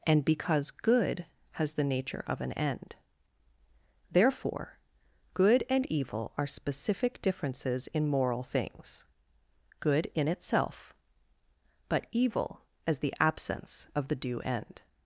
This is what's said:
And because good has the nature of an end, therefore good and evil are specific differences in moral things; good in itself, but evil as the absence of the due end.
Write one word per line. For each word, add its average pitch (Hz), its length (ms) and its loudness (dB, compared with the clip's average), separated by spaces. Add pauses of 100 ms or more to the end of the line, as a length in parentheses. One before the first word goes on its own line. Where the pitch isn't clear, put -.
And 151 200 6
because 156 460 2
good 214 540 2 (280)
has 151 200 -2
the 147 100 0
nature 135 440 -2
of 139 140 -4
an 127 120 -4
end, - 420 -4 (1160)
therefore - 680 0 (540)
good 214 360 4
and 262 220 2
evil 131 460 -2
are 143 100 -2
specific - 760 -2
differences 131 680 -2
in 151 200 0
moral 127 340 2
things; - 640 -6 (720)
good 151 360 2
in 147 120 2
itself, - 680 -2 (920)
but - 240 0
evil 233 500 0 (260)
as 156 100 2
the - 220 -2
absence - 760 -2
of 139 140 -2
the 147 80 0
due 123 260 -4
end. - 400 -4 (240)